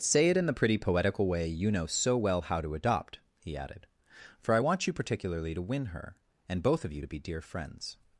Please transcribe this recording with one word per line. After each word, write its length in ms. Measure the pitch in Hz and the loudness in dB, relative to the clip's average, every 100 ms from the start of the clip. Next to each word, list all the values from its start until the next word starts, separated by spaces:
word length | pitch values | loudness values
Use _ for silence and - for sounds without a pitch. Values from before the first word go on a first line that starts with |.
'Say 260 | - 147 170 | 4 4 6
it 80 | 185 | 4
in 100 | 170 | 2
the 60 | |
pretty 260 | 123 117 110 | 2 4 4
poetical 480 | - 87 98 - 95 | 4 4 2 2 0
way 200 | 85 82 | 2 -2
you 220 | 82 104 | 0 2
know 160 | 101 | 2
so 320 | 80 - 127 123 | 0 0 2 2
well 240 | 104 90 | 2 0
how 180 | - 85 | 0 -2
to 140 | 78 | -2
adopt,' 460 | 78 123 107 - - _ _ | -2 0 0 -2 -18 _ _
he 100 | - | -10
added, 300 | 71 67 - - _ _ - - _ | -8 -10 -12 -20 _ _ -20 -20 _
'for 160 | - | 2
I 40 | 113 | 2
want 300 | 139 180 - | 2 0 -2
you 60 | |
particularly 600 | - - 110 95 82 80 | -4 -4 -2 -2 -4 -4
to 60 | 82 | -6
win 260 | 90 139 123 | -4 -4 -6
her, 280 | 82 - - _ _ - | -8 -12 -18 _ _ -6
and 160 | 92 | 0
both 220 | 123 82 | 2 0
of 80 | 82 | -2
you 100 | 73 | -8
to 60 | 67 | -8
be 120 | 76 | -10
dear 220 | 80 80 | -8 -10
friends. 560 | - 87 73 - - - _ | -8 -10 -10 -12 -14 -16 _